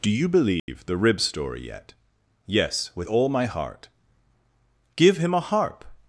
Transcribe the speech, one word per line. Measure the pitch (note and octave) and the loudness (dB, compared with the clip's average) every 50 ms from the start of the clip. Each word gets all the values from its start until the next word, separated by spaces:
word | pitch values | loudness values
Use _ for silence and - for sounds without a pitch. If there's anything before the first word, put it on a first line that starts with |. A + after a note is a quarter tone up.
Do | - G#2+ | 0 0
you | G#2 A#2+ E3 | 0 0 0
believe | F#3 F3 F3+ C#3 G#2 F#2 D#2+ - - B1+ - - | 2 2 4 4 4 0 0 -2 -6 -14 -12 -6
the | - F2+ | -6 -2
rib | F2+ G#2 A2+ A2 - | 2 4 2 4 2
story | - - - D#2 C#2+ C2 B1 B1 B1 | -2 -4 -4 -6 -8 -8 -8 -10 -12
yet? | A1+ G#1 G1+ - - - _ _ _ _ _ _ _ _ _ _ | -14 -16 -16 -18 -20 -20 _ _ _ _ _ _ _ _ _ _
Yes, | - F#2+ G#2 F2 - - - - - _ | 0 2 2 2 2 -2 -6 -8 -8 _
with | F2+ F2 | -10 -6
all | F2 G#2+ A#2 C3 C3+ | 0 2 2 2 2
my | C#3 B2 B2+ | 0 -2 -2
heart. | A2 G2+ E2 C#2+ A#1 G1+ - - - _ _ _ _ _ _ _ _ _ _ _ _ _ _ _ _ _ _ _ _ _ | -2 -4 -6 -6 -6 -10 -16 -20 -20 _ _ _ _ _ _ _ _ _ _ _ _ _ _ _ _ _ _ _ _ _
Give | - E3 F#3+ F#3+ D#3+ | 6 6 6 6 4
him | E3 F3 F#3 | 0 0 0
a | F3 | -2
harp! | - - G#3 G#3+ F#3 - - - - - - - _ | -2 0 -2 0 0 -2 -6 -14 -20 -20 -20 -20 _